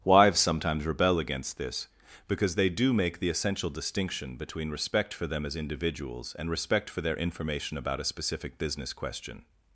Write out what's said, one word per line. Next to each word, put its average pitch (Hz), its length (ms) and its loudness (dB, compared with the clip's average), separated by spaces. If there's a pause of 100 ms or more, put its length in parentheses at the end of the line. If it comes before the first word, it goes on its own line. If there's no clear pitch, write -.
Wives 95 360 10
sometimes 78 460 2
rebel 90 340 4
against 67 380 -6
this, 64 300 -6 (400)
because 95 280 0
they 95 140 4
do 117 220 2
make 92 280 2
the 90 100 2
essential 95 400 -2
distinction 76 640 -4
between 78 360 -6
respect - 420 -2
for 85 140 -4
them 76 180 -2
as 73 100 -6
individuals 71 840 -4
and 80 100 -4
respect 92 400 0
for - 120 -6
their 80 160 -2
information 78 600 -4
about 67 220 -4
a 71 60 -6
specific - 520 -6
business 69 360 -6
question. - 500 -10 (320)